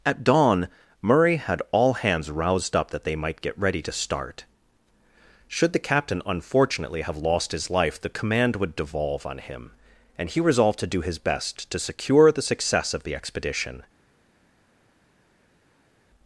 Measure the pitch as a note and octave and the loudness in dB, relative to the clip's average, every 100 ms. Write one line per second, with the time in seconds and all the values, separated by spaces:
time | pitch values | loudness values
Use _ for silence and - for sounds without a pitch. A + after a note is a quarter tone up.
0 | - C3+ B2 D3+ C3+ F#2+ F2 _ _ _ | 0 2 4 6 6 4 0 _ _ _
1 | G2 C#3+ E3 E3 - F2+ - G#2 B2+ A#2+ | 2 4 4 2 -2 -4 0 2 2 2
2 | G#2+ E2 D2+ D2+ E2+ F#2 - E2+ D2+ D2+ | 0 0 -2 -2 0 0 0 -2 -2 -6
3 | D#2+ D#2 D#2 - - - F#2+ E2 D2+ - | -4 -4 -6 -6 -8 -2 -2 0 -6 -8
4 | - D2 B1+ - - _ _ _ _ _ | -4 -4 -6 -14 -20 _ _ _ _ _
5 | _ _ - _ _ - E3+ F3 - C#3+ | _ _ -20 _ _ 0 2 0 0 0
6 | - F2+ G2+ F2 - C3 C3 - C#2 E2 | 0 -6 -2 -6 0 2 2 0 -6 -6
7 | D#2+ D2+ D#2+ F2 - E2 - F2+ E2 - | -6 -4 0 0 0 -6 -2 2 0 -2
8 | - - G#2+ A2+ B2 G#2 F#2+ D2+ D2+ D2 | -8 -4 -2 2 0 0 -4 -4 -6 -4
9 | D2 C#2 C#2 C2+ - B1+ B1 _ _ _ | -4 -4 -6 -10 -12 -14 -14 _ _ _
10 | _ - F2 E3 E3+ B2+ G#2+ - F2+ F#2+ | _ -8 -4 2 4 6 4 2 -2 -2
11 | E2 D#2+ - C2+ - - - F2+ - - | -2 -4 -2 -2 -6 -10 -8 -6 -6 -8
12 | - C#3 D#3 D3 - A#2+ - F#2+ - D#2+ | 4 8 8 6 -2 -4 0 0 0 -6
13 | - C2+ - - D2+ - - B1+ - _ | -6 -8 -8 -6 -4 -4 -6 -10 -18 _
14 | _ _ _ _ _ _ _ _ _ _ | _ _ _ _ _ _ _ _ _ _
15 | _ _ _ _ _ _ _ _ _ _ | _ _ _ _ _ _ _ _ _ _
16 | _ _ | _ _